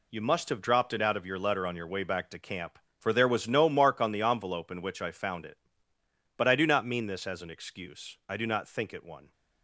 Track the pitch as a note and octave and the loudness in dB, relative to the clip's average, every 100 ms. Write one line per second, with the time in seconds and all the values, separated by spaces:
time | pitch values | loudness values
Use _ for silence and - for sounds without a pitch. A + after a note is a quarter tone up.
0 | _ A2 A2+ E3+ - A#2+ G#2 B2 A#2+ A2+ | _ -4 0 0 0 -4 4 4 4 0
1 | G#2+ G2+ F2+ F#2+ G2+ G2 F#2 F2 E2 G2 | 2 0 -4 -2 0 0 -2 -6 -6 -6
2 | F#2 F#2 - D#2+ - F#2+ E2+ _ _ _ | -2 -4 -4 -16 -10 -8 -8 _ _ _
3 | A2+ A2+ B2+ A#2+ A2+ C#3 D#3+ C#3+ C#3 - | 0 4 4 4 2 4 4 6 4 4
4 | A2+ G#2 A2 A#2+ F#2+ F2 E2 F2+ F#2+ - | -2 2 0 0 -2 -6 -6 -6 -6 -6
5 | F2 - G2 F2+ D2+ D2 _ _ _ _ | -8 -6 -6 -6 -10 -20 _ _ _ _
6 | _ _ _ - B2 C3 D#3 C#3+ A#2 B2 | _ _ _ 0 2 4 4 2 2 -4
7 | G#2+ F#2+ G2 F2 E2 D#2+ - - F2 C#2+ | -4 -6 -6 -8 -12 -14 -14 -14 -14 -14
8 | - - - G2+ A2+ G#2+ - - G#2 E2 | -18 -18 -10 -6 -2 -2 -4 -8 -6 -10
9 | E2 D2 C#2+ _ _ _ | -14 -20 -20 _ _ _